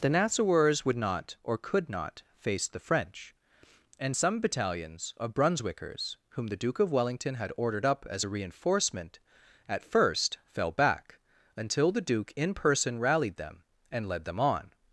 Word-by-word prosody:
The 135 Hz, -, +3 dB
Nassauers 175 Hz, -, +5 dB
would 130 Hz, -2 st, +1 dB
not 95 Hz, -7 st, -3 dB
or 115 Hz, -1 st, -2 dB
could 195 Hz, -, -1 dB
not 90 Hz, -7 st, -7 dB, 0.2 s
face -, -, -1 dB
the -, -, -10 dB
French; -, -, -2 dB, 0.6 s
and 135 Hz, -1 st, -2 dB
some 175 Hz, -, +2 dB
battalions 85 Hz, -, -3 dB
of 115 Hz, 0 st, -5 dB
Brunswickers, 155 Hz, +8 st, -1 dB
whom 115 Hz, -, -6 dB
the 100 Hz, -, -4 dB
Duke 120 Hz, +4 st, -3 dB
of 200 Hz, -6 st, +4 dB
Wellington 125 Hz, +2 st, 0 dB
had 110 Hz, -, -5 dB
ordered 115 Hz, 0 st, 0 dB
up 140 Hz, 0 st, +1 dB
as 100 Hz, +1 st, -1 dB
a 100 Hz, -, +1 dB
reinforcement, 100 Hz, -, -1 dB, 0.5 s
at -, -, -4 dB
first -, -, +3 dB
fell -, -, -2 dB
back, -, -, +2 dB, 0.4 s
until 125 Hz, -, +2 dB
the 240 Hz, -, 0 dB
Duke 115 Hz, -, -1 dB
in 165 Hz, +7 st, -1 dB
person 140 Hz, -8 st, +3 dB
rallied 125 Hz, -, +2 dB
them, -, -, -11 dB, 0.3 s
and 115 Hz, -4 st, -4 dB
led 85 Hz, -3 st, -4 dB
them -, -, -6 dB
on. -, -, +1 dB
125 Hz, 165 wpm, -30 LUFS, 105-160 Hz, 0.6 s, Nassauers